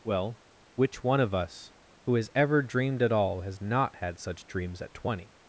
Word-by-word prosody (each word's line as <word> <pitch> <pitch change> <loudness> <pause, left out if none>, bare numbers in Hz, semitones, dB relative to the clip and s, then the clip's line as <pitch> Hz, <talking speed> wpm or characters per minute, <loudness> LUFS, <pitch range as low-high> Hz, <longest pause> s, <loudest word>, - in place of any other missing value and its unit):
Well, 105 +1 -2 0.3
which 130 +2 +1
one 130 +2 +4
of 120 -7 +3
us 90 -2 -4 0.3
who 125 - +2
has 115 -2 0
ever 145 +2 +6
dreamed 130 +1 0
at 120 -1 +5
all 100 -4 +2
has 95 +1 -9
not 125 +7 +1
had 90 -1 -6
such 90 -2 -8
dreams 90 -1 -6
at - - -11
twenty? - - -5
110 Hz, 195 wpm, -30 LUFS, 95-130 Hz, 0.3 s, ever